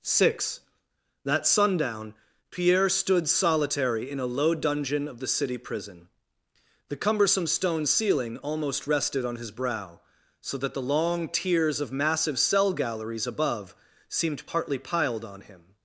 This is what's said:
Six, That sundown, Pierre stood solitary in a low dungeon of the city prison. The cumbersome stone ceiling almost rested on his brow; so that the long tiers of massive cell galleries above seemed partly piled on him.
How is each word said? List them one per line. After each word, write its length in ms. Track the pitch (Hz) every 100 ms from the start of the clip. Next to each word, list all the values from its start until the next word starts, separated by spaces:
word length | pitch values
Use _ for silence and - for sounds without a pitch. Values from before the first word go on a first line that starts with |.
Six, 580 | - - 180 - - - _ _ _ _ _ _
That 200 | 139 147
sundown, 680 | - - 202 185 131 110 110 - _ _ _
Pierre 400 | - 175 185 190
stood 400 | - - 185 156
solitary 800 | - 175 160 147 147 131 113 131
in 100 | 139
a 60 |
low 300 | 127 123 156
dungeon 520 | 156 151 147 135 143 143
of 120 | 120
the 80 | 131
city 320 | - 135 123
prison. 480 | - 113 98 87 85 _ _ _ _ _ _ _ _
The 80 | 143
cumbersome 480 | 202 214 196 196
stone 400 | 165 - 180 160
ceiling 540 | 151 - 220 151 117 120
almost 500 | 143 156 147 127 143
rested 380 | 147 - 135
on 120 | 123 117
his 140 | 117
brow; 500 | 101 127 113 92 85 _ _ _ _
so 160 | - 131
that 140 | 131
the 160 | 135 127
long 400 | 147 170 175 165
tiers 520 | - 185 170 160 135
of 100 | 127
massive 480 | 135 147 160 - 127
cell 340 | - 196 202
galleries 540 | 156 123 113 110 113 123
above 480 | 113 151 113 95 - _ _ _
seemed 400 | - 165 143
partly 340 | - 165 147 139
piled 460 | - 170 143 113
on 160 | 107 98
him. 240 | - 92 85 _